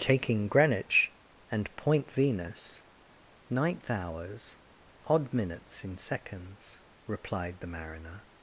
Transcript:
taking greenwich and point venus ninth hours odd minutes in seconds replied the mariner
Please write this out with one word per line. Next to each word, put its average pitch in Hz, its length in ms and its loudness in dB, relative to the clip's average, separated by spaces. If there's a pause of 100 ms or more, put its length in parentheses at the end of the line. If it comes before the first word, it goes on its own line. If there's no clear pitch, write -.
taking 117 460 4
greenwich 135 640 4 (380)
and 107 240 -2
point 147 340 2
venus 110 720 0 (680)
ninth 135 400 0
hours 90 680 -4 (520)
odd 151 260 4
minutes 92 500 -2
in 92 140 -6
seconds - 800 -8 (260)
replied 92 540 -4
the 90 80 -8
mariner 82 560 -10 (200)